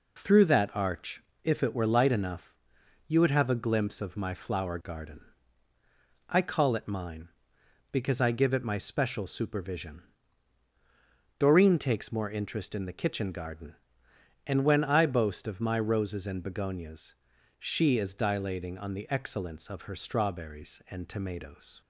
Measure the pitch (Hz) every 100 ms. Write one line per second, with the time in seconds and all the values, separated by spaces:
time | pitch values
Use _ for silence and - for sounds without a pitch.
0 | _ - - 208 175 127 104 107 95 87
1 | - - _ _ - 151 123 120 113 117
2 | 135 117 92 87 - _ _ _ _ _
3 | _ 156 165 143 127 120 110 110 104 -
4 | 95 - 95 90 - 101 92 87 - 80
5 | 76 76 - _ _ _ _ _ _ _
6 | _ _ - 180 185 - 139 113 - 98
7 | 87 80 82 _ _ _ _ _ _ 139
8 | 127 127 123 120 131 131 120 104 - -
9 | 127 - 92 - 110 104 90 90 82 73
10 | _ _ _ _ _ _ _ _ _ _
11 | _ _ _ _ 143 160 196 170 135 113
12 | - 113 104 104 101 107 - 104 92 -
13 | 165 - 98 90 80 78 73 - _ _
14 | _ _ _ _ - 135 139 147 143 147
15 | 160 123 107 - 117 95 113 113 107 110
16 | 104 104 98 92 92 90 98 92 80 78
17 | - _ _ _ _ _ - - 160 120
18 | 98 - 107 101 98 92 90 92 101 98
19 | - 135 131 107 87 80 - 95 - 92
20 | - 120 104 90 80 76 76 - - 92
21 | 87 101 98 87 73 73 - -